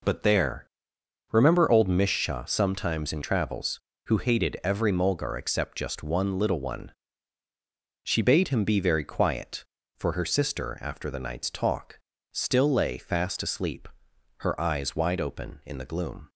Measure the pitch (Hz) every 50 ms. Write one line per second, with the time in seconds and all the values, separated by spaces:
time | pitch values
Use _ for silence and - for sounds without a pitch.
0 | - 104 90 - - - 107 101 76 65 - - - _ _ _ _ _ _ _
1 | _ _ _ _ _ _ - 113 123 151 175 180 165 - 117 110 107 95 92 90
2 | 98 95 - - - - 71 62 69 - - - 104 95 95 - - 87 80 80
3 | 76 - 78 76 71 - 98 92 80 - - 55 - - - - _ _ _ _
4 | _ - 110 98 - 127 120 110 90 73 - - - 92 98 101 113 107 95 90
5 | 90 95 95 80 76 57 57 62 - - - 87 76 - _ - 69 - - -
6 | - 76 80 90 98 98 95 92 104 104 92 73 65 65 57 52 50 - _ _
7 | _ _ _ _ _ _ _ _ _ _ _ _ _ _ _ _ _ _ _ _
8 | _ - - 120 101 123 135 170 190 - 127 113 101 - 107 98 87 90 82 78
9 | 76 - - - 101 85 67 58 - _ - - - _ _ _ _ _ _ _
10 | - 87 78 90 85 - - - 139 - - - 64 58 55 - 57 69 71 -
11 | - 73 64 67 64 60 62 60 - - - - - 107 69 55 - _ - _
12 | _ _ _ _ _ _ - - - - - 123 139 151 139 107 82 67 64 64
13 | - - 87 85 87 90 - - 95 - - - 92 85 67 - - - - _
14 | _ _ _ _ _ _ _ _ - 92 - - 82 82 76 71 69 - - 82
15 | 80 87 90 87 78 71 - - 60 53 - - _ - 71 65 65 - 76 87
16 | 87 69 53 50 73 - _